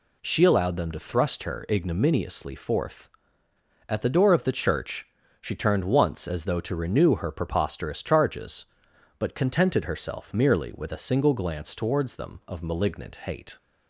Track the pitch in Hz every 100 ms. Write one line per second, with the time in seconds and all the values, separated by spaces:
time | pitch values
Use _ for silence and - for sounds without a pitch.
0 | _ _ - - 180 120 90 87 82 82
1 | - 120 147 - 90 58 - - 87 85
2 | 143 143 71 - - - - 110 - -
3 | - _ _ _ _ _ _ _ - 107
4 | 127 151 202 170 - - - 73 - -
5 | - _ _ _ - 98 110 98 92 135
6 | 92 - - 90 85 87 - 85 82 110
7 | 170 98 80 - 87 85 76 - 78 71
8 | - 160 135 - - - - _ _ _
9 | _ _ 98 - 131 160 185 104 87 80
10 | - - - 104 139 92 62 - - -
11 | - 131 147 123 90 76 - - 110 143
12 | 131 - - - - 82 80 82 98 -
13 | - - - 76 - - _ _